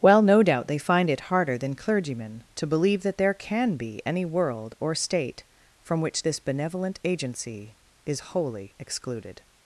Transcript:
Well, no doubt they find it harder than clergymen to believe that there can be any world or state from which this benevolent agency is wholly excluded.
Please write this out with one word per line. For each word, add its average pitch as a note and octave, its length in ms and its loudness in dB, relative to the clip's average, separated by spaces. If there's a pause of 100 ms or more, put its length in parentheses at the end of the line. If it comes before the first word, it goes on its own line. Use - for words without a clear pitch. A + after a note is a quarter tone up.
Well, G#3 220 10
no G#3 180 8
doubt D3 260 4
they D3 120 -2
find F3 320 2
it - 180 -4
harder D#3 300 0
than C3+ 160 -4
clergymen B2 680 -4 (120)
to - 100 -4
believe F3+ 380 2
that G3 160 -2
there G3 160 2
can A3 400 -2
be A2+ 280 -8
any F3+ 220 -2
world C#3 540 -2
or D#3 160 -2
state - 480 -4 (400)
from E3 180 -2
which - 220 -4
this D#3+ 160 -2
benevolent E3+ 680 -4
agency A#2+ 720 -6 (280)
is - 280 -6
wholly A2+ 480 -4
excluded. A2+ 640 -10 (220)